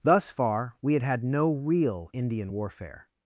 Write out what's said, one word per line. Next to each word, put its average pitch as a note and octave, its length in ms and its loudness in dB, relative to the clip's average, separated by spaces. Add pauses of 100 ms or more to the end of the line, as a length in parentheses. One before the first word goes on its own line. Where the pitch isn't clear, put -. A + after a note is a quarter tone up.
Thus F3 280 4
far A#2 500 -2
we C#3+ 120 2
had C#3 100 2
had B2+ 200 -2
no C#3+ 300 2
real C#3 600 0
Indian A2+ 400 -2
warfare. G2 560 -8 (180)